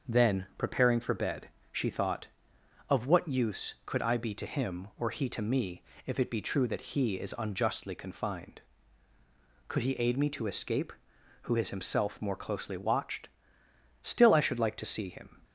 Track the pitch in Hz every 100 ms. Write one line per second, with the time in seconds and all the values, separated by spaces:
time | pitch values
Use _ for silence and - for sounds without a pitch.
0 | - 120 117 95 92 - 123 - 123 120
1 | - 113 98 80 - _ _ - 120 -
2 | 95 - - _ _ _ _ - - 135
3 | 123 170 160 127 113 98 - - - 131
4 | 117 120 113 101 98 147 107 87 98 -
5 | 117 - 127 - 107 131 95 90 - -
6 | - 127 123 110 - 143 120 104 - 147
7 | 123 98 98 - 110 95 113 - 98 90
8 | 95 - 107 92 - - - _ _ _
9 | _ - _ _ _ _ - 139 117 131
10 | 120 123 147 - 110 - - 117 165 -
11 | _ _ - - - 117 104 98 - 123
12 | 104 - 104 95 - 101 - 92 107 127
13 | - - - _ _ _ _ _ - _
14 | - - 233 156 - 120 113 - 110 -
15 | 95 - - - -